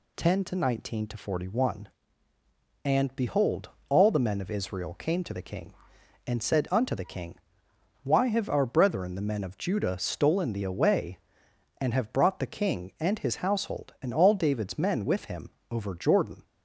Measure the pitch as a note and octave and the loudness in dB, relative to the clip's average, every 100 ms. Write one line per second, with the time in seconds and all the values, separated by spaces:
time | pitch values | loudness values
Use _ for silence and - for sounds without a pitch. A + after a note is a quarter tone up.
0 | _ - E3 G3 F#3+ F#3 C#3 A#2 - A2+ | _ -2 0 2 -2 -2 0 -2 -4 -4
1 | G#2+ G#2+ - F#2 F2+ A2 B2+ - G#2+ _ | -4 -6 -4 -4 -2 0 -2 -2 -12 _
2 | _ _ _ _ _ _ _ _ C#3 C3+ | _ _ _ _ _ _ _ _ 0 0
3 | C3+ - B2+ G3 F3+ F2+ - _ _ C#3+ | 0 -2 0 2 2 0 -8 _ _ 6
4 | G#3 D#3+ A#2 G2+ F#2+ G2+ - F#2+ E2+ F2 | 6 4 2 0 -2 -4 -4 -6 -6 -6
5 | - F3 F3 - - F#2 - - - - | -4 -2 -4 -8 -8 -10 -10 -18 -20 -20
6 | _ _ - A#2+ - D#3+ C#3 G3 B3 G2+ | _ _ -4 -4 2 0 2 0 0 -2
7 | F#2 F#2+ E2+ - _ _ _ _ _ _ | -4 -8 -8 -12 _ _ _ _ _ _
8 | C3+ D#3+ B3+ A3 G3 D3 B2+ D3+ G3 A2+ | 0 2 4 0 0 0 2 4 4 2
9 | F2+ F#2 G#2 G#2 F#2 - - G3+ G#2 F#2 | -4 -2 -2 -2 -4 -6 -4 0 0 -2
10 | - - D3 F#3+ D3+ G2+ F#2+ F#2+ E3+ F3 | -6 2 2 4 0 -2 -2 2 2 2
11 | F2 F2+ _ _ _ _ _ _ C3 B2+ | -2 -12 _ _ _ _ _ _ -2 0
12 | A2 C3 E3+ - - - G#3 G2+ F2+ _ | 0 2 2 2 -6 -2 -2 -2 -6 _
13 | E3+ G#3 C3 - F#3 G#3 - E2 - _ | -2 0 -2 -2 -2 -2 -4 -6 -8 _
14 | B2 B2 F#3 G#3 D#3 B2+ G2+ - F#3 D3+ | -4 4 4 4 0 0 -4 -2 0 0
15 | G#2 G3 - F2 - _ _ A#2 G2+ F2 | 0 -2 -2 -8 -8 _ _ -4 -4 -2
16 | C#3 F#3+ A2 F#2 - _ | 2 2 2 -8 -20 _